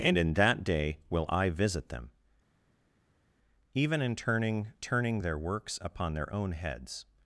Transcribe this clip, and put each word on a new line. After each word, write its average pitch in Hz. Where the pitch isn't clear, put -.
And 90
in 82
that 101
day 76
will 82
I 92
visit 90
them, 60
even 151
in 120
turning 110
turning 120
their 87
works 87
upon 82
their 76
own 98
heads. 76